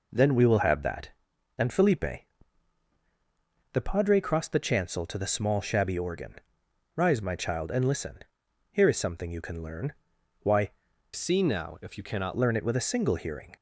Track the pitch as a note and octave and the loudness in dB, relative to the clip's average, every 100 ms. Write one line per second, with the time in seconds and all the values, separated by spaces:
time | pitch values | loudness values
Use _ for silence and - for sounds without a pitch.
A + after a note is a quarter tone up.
0 | _ A2 C#3 B2 A#2+ G#2+ F#2 D2 C2+ G1+ | _ 2 4 6 6 6 4 2 0 -6
1 | - _ _ _ _ - A#2 - G3+ F3 | -12 _ _ _ _ -4 -2 4 4 4
2 | C#2 - _ _ _ _ _ _ _ _ | -2 -8 _ _ _ _ _ _ _ _
3 | _ _ _ _ _ _ _ C3 - F#3+ | _ _ _ _ _ _ _ -2 0 0
4 | G3+ G3+ - D#3 - D3+ - A#2 F2 F2+ | 4 2 2 -2 0 -2 0 -2 0 -6
5 | E2+ G2 F#2+ - G#2 G#2 - G#2+ F#2+ F2 | -6 -4 -4 -2 0 0 0 0 0 -2
6 | F2 E2+ A1+ - _ _ _ _ _ - | -4 -6 -12 -14 _ _ _ _ _ 0
7 | F3 B2+ F#2+ F2 - E2 D#2+ B2+ B2+ C#3 | 2 2 0 -4 -4 -4 -2 0 0 -2
8 | D2 - - _ _ _ _ - F#3+ - | -6 -14 -20 _ _ _ _ 2 4 4
9 | G2+ E2+ E2+ E2+ - E2+ D#2+ E2 C3+ - | -4 -4 -8 -8 -8 -8 -8 -8 -8 -10
10 | _ _ _ _ G2 G#2 G#2 _ _ _ | _ _ _ _ 0 2 0 _ _ _
11 | _ - - F#3 F3+ F#2+ D#2+ E2 F2+ - | _ -10 -2 2 2 0 -6 -12 -12 -12
12 | G2+ G2+ F#2 G#2+ B2 A2+ G2 A#2+ - B3 | -6 -4 -4 0 0 2 0 -2 -2 0
13 | F3 E2+ E2 C#2 - - | 0 0 -4 -8 -12 -20